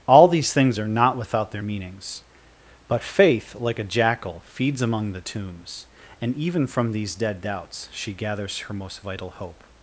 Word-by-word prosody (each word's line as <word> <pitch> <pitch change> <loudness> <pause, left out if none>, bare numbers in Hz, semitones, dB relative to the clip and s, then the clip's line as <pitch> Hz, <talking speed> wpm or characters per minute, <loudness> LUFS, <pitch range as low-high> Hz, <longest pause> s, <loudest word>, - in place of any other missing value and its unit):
All 175 - +12
these 170 -5 +2
things 130 -5 +4
are 105 - -3
not 120 +4 +4
without 110 -3 -2
their 105 - -7
meanings. 95 -2 -8 0.6
But 120 0 -1
Faith, 175 - +4
like 120 -1 -2
a - - -2
jackal, 105 -4 0
feeds 135 0 -2
among 110 -4 -1
the 95 - -10
tombs, 90 -3 -10 0.4
and 120 +2 -2
even 160 0 -1
from 120 -2 -1
these 105 -2 -4
dead 105 -5 -3
doubts 100 -3 -8
she 105 - -7
gathers 105 0 -5
her - - -10
most 95 -2 -10
vital 95 -2 -10
hope. - - -13
110 Hz, 175 wpm, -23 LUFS, 100-120 Hz, 0.6 s, All